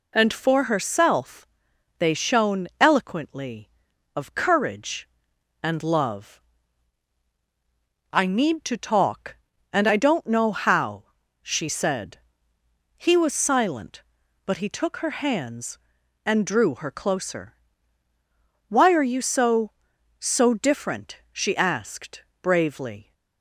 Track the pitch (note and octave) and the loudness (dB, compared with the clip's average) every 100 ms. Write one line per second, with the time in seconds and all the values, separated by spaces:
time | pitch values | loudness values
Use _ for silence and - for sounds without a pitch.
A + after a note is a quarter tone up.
0 | _ A3+ A3 - - C4 A#3+ G3 - - | _ 2 2 2 2 2 2 -2 -2 2
1 | E4+ D#3+ - - _ _ _ _ _ _ | 4 2 -2 -20 _ _ _ _ _ _
2 | E3 D3+ - A#3+ G#3+ G3 F3+ _ D4 C#4+ | 0 0 0 2 2 -2 -6 _ 4 4
3 | - F3 C3+ C3+ C3+ A2+ G#2+ _ _ _ | 0 -12 -10 -12 -12 -12 -18 _ _ _
4 | _ - D3 - - E4 E3 G2+ - - | _ -10 -8 -4 2 2 0 -6 -12 -12
5 | - _ _ _ _ _ D#3 E3 D#3+ D#3+ | -14 _ _ _ _ _ -4 -4 0 0
6 | C3 G2+ A2 - _ _ _ _ _ _ | 0 -4 -14 -20 _ _ _ _ _ _
7 | _ _ _ _ _ _ _ _ _ _ | _ _ _ _ _ _ _ _ _ _
8 | _ E3 F#3 G3+ D4+ D#4+ - A3+ - G#3 | _ 0 2 2 2 0 -4 -8 0 2
9 | C#3+ - - - _ _ _ G3 G#3+ G#3 | 2 -2 -16 -20 _ _ _ 0 2 4
10 | C#4 E4 - A3+ A3+ F3+ - F3 A#2+ G2+ | 2 2 0 0 0 0 0 0 0 -8
11 | _ _ _ _ - - D#3 - E3+ C3 | _ _ _ _ -8 -6 -4 -2 -2 -2
12 | G2+ - _ _ _ _ _ _ _ _ | -6 -16 _ _ _ _ _ _ _ _
13 | - F4 D#4+ - - C4 G#3+ B2 F2+ - | 2 4 2 -2 0 0 0 -4 -12 -20
14 | _ _ _ _ - F#3 G3+ - E4 - | _ _ _ _ -6 -4 -4 -4 -6 -4
15 | D#4+ - C#4+ A3 A#2+ A#2 - - _ _ | -6 -4 -4 -2 -4 -10 -14 -16 _ _
16 | _ _ - A3 F#3 G#3+ G#3 B2 C#3+ - | _ _ 0 0 2 2 2 0 -10 -6
17 | G#3 F#3+ - A2 G2 _ _ _ _ _ | -4 -4 -6 -12 -14 _ _ _ _ _
18 | _ _ _ _ _ _ _ G#3+ F4 E4+ | _ _ _ _ _ _ _ 4 6 4
19 | C4 B3+ - - A#3+ A3+ G#3+ _ _ _ | 2 -2 -4 0 2 2 -2 _ _ _
20 | _ _ - - A#3+ A3+ C#4 D4 - A2+ | _ _ -6 2 2 4 0 0 -4 -8
21 | G#2+ - _ - - D#3+ F3+ C3+ - - | -12 -20 _ -6 -4 0 0 -2 -8 -16
22 | - - _ _ F3+ F3 D#3+ C3+ B2+ G#2 | -18 -20 _ _ 0 2 0 -4 -12 -12
23 | - _ _ _ | -20 _ _ _